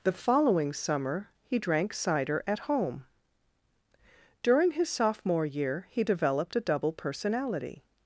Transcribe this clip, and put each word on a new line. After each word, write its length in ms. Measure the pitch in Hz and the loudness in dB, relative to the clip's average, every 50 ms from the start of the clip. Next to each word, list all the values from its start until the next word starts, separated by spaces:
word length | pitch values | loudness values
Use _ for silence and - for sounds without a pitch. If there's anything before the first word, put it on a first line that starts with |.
| _ | _
The 80 | 185 | 0
following 600 | 185 - - 247 247 294 311 277 196 165 147 143 143 | -2 0 0 2 4 4 6 4 4 2 2 0 -4
summer 560 | - - - 151 139 135 131 147 190 208 _ _ _ _ | -6 -2 -2 -2 -2 0 -2 -4 -4 -6 _ _ _ _
he 160 | _ 254 233 | _ -4 -2
drank 340 | - 180 160 151 180 214 - | 0 0 0 0 0 -2 -4
cider 500 | - - 190 160 147 135 135 147 - - | -4 -2 0 0 0 0 0 -2 -2 -2
at 120 | - 208 208 | -2 -4 -4
home. 460 | - - 294 269 196 135 123 135 131 _ _ _ _ _ _ _ _ _ _ _ _ _ _ _ _ _ _ _ _ - - - - _ _ _ | -2 -2 0 0 0 -2 -4 -8 -14 _ _ _ _ _ _ _ _ _ _ _ _ _ _ _ _ _ _ _ _ -20 -20 -20 -20 _ _ _
During 300 | - 240 247 285 349 359 | 2 4 4 6 4 2
his 180 | 294 311 349 - | 2 0 -2 -2
sophomore 560 | - - 233 214 220 - _ 185 170 165 156 | 0 0 0 0 0 -2 _ 0 0 0 0
year 420 | 151 135 147 143 131 135 175 - - | -2 -2 -2 -2 -2 -2 -4 -6 -6
he 120 | - 247 214 | -4 -2 0
developed 520 | 202 196 165 165 139 135 139 175 _ - | 0 0 2 2 2 2 0 -2 _ -4
a" 40 | 160 | -2
double 320 | 156 - 151 143 - 156 | 0 0 0 0 0 -2
personality." 920 | 160 - - 143 139 - - 202 220 247 277 262 196 143 120 - - - _ _ _ _ _ | -4 -2 -6 -6 -6 -2 -4 -2 -2 -2 -2 -4 -4 -4 -6 -8 -10 -14 _ _ _ _ _